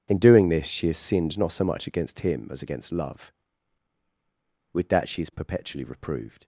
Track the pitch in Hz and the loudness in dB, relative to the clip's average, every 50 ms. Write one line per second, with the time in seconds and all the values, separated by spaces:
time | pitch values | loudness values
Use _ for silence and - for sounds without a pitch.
0 | _ - 98 90 101 120 120 110 95 85 82 80 76 - - - - 85 80 - | _ 0 0 6 8 10 10 10 8 6 2 0 0 -4 -6 -2 -2 -2 -2 -2
1 | - - 104 92 82 80 76 101 104 - - - 98 90 - - - - - 87 | -2 0 0 0 0 -2 -2 -2 -2 -2 -2 -2 -2 -2 -2 -4 -8 -6 -6 -6
2 | 82 - - - - 92 78 60 52 - 65 65 - - 76 60 - - 82 85 | -6 -6 -8 -4 -4 -4 -4 -4 -8 -12 -12 -10 -8 -8 -8 -8 -8 -6 -6 -6
3 | 76 67 62 - - - _ _ _ _ _ _ _ _ _ _ _ _ _ _ | -6 -6 -10 -16 -20 -20 _ _ _ _ _ _ _ _ _ _ _ _ _ _
4 | _ _ _ _ _ _ _ _ _ _ _ _ _ _ _ 85 90 _ 98 87 | _ _ _ _ _ _ _ _ _ _ _ _ _ _ _ -6 -2 _ 0 0
5 | - - - - 80 - _ - - - 92 - - - - 71 65 - 64 _ | 0 -2 -6 -6 -6 -8 _ -10 -8 -6 -6 -8 -8 -8 -10 -10 -10 -10 -14 _
6 | - - 73 62 55 55 - _ _ | -8 -6 -6 -6 -8 -12 -18 _ _